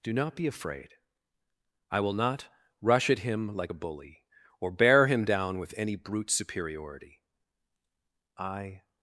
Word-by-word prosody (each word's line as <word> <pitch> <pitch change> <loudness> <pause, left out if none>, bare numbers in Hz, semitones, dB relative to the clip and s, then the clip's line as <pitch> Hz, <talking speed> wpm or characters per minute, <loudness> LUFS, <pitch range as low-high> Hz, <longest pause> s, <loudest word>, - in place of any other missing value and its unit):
Do 115 - -4
not 140 +6 -1
be 170 -3 -3
afraid. 140 - -8 1.0
I 95 - +1
will 100 0 0
not 125 +6 -1 0.3
rush 120 +5 +4
at 135 - +4
him 110 -3 -4
like 90 -2 -5
a 85 - -10
bully, 75 -4 -12 0.3
or 90 - -4
bear 125 +9 +8
him 130 -5 +2
down 95 -3 0
with 90 -2 -9
any 105 -1 -3
brute 105 +2 -5
superiority. 80 -4 -4 1.2
I 95 0 -9
105 Hz, 145 wpm, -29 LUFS, 95-120 Hz, 1.2 s, bear